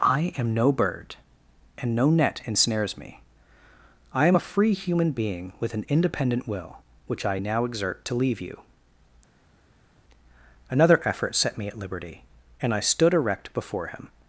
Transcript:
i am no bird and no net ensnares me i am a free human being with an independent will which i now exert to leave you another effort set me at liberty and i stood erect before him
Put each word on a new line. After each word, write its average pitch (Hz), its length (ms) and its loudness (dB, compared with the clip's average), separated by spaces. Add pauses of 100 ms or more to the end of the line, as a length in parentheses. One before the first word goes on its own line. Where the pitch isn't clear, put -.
i 147 320 0
am 117 160 -2
no 113 200 4
bird 92 460 -2 (600)
and 117 160 -2
no 120 160 4
net 160 360 2
ensnares 110 520 -2
me - 280 -18 (880)
i 139 120 4
am 185 100 6
a - 160 0
free 208 240 4
human 170 380 0
being 95 460 -4
with 113 140 -4
an 107 160 -4
independent 143 580 0
will 95 360 -8 (240)
which - 180 -6
i 98 160 0
now 107 260 0
exert 104 420 -4
to 123 100 -2
leave 123 260 0
you - 200 -10 (2000)
another 160 380 6
effort - 300 -2
set - 200 -2
me 104 120 -6
at 110 100 -12
liberty 90 460 -10 (340)
and 117 160 0
i 104 60 -2
stood 165 320 2
erect 117 400 -2
before 95 340 -6
him - 240 -14 (180)